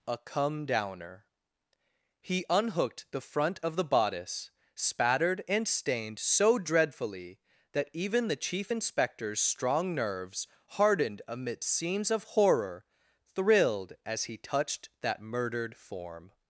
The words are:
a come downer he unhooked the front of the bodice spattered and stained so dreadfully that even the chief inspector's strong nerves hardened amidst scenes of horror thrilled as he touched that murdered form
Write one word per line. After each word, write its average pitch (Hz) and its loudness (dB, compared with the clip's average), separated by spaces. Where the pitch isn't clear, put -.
a 120 -2
come 151 -2
downer 98 -2
he 185 -2
unhooked 170 0
the 143 -4
front 156 -2
of 160 -4
the 180 0
bodice 104 0
spattered 151 0
and 214 0
stained 110 -4
so 226 4
dreadfully 131 -2
that 143 0
even 208 0
the 147 0
chief - -4
inspector's 123 -2
strong 160 0
nerves 98 -4
hardened 160 2
amidst 120 -6
scenes 196 -2
of 220 -2
horror 120 4
thrilled 147 4
as 110 -4
he 113 -8
touched - -4
that 113 -2
murdered 117 -4
form 87 -12